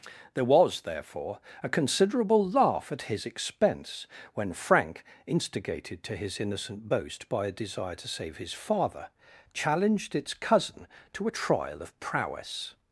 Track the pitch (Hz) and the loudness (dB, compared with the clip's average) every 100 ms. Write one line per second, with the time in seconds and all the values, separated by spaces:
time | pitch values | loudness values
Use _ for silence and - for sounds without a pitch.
0 | - - - - 123 147 151 - - 78 | -20 -20 -8 0 6 8 8 2 -6 -8
1 | - 76 76 101 - - 135 - 139 - | -8 -8 -8 -10 -14 -10 0 2 2 4
2 | 196 247 202 220 190 262 208 101 - 143 | 4 4 4 4 4 4 4 2 -4 -10
3 | - 104 117 - - - 202 73 - - | -4 -4 -4 -6 -8 2 2 2 -8 -14
4 | - - - - 98 82 - 175 80 - | -14 -18 -10 -6 -4 -6 4 6 4 -10
5 | - - - 175 - 117 95 78 - 90 | -18 -18 -2 0 0 -6 -4 -6 -8 -12
6 | - 107 101 - 104 98 - 104 110 120 | -8 -6 -6 -4 -4 -4 -6 -10 -2 -2
7 | 73 - - 117 101 92 107 - 92 85 | -2 -12 -6 -4 -2 -4 -8 -6 -6 -8
8 | - - 82 - - - - 214 131 78 | -10 -8 -8 -10 -12 -12 -2 0 0 -2
9 | - _ - - _ - 156 160 208 208 | -16 _ -20 -20 _ -4 0 2 2 2
10 | - 147 147 - - 214 - - - - | 0 -4 -4 -10 4 4 4 -12 -20 -20
11 | _ - 214 - - 123 69 76 85 _ | _ -6 -6 -4 0 0 0 -8 -12 _
12 | - 143 87 69 - - - - _ | -6 -4 -4 -8 -10 -12 -12 -16 _